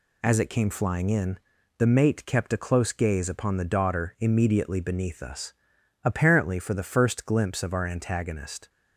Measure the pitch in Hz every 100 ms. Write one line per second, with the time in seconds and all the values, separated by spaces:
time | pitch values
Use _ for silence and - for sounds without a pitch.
0 | _ _ 113 113 95 - 104 - 98 90
1 | 92 110 92 92 _ _ _ _ 117 123
2 | 147 - - 123 - 110 - 127 113 -
3 | 110 95 90 87 104 95 87 98 95 90
4 | 85 _ 113 113 117 104 - 92 90 90
5 | 92 - 64 65 - _ _ _ _ _
6 | 123 - 156 165 90 92 - 98 90 127
7 | 123 - - 110 101 - 92 90 90 87
8 | - 90 85 78 69 - - _ _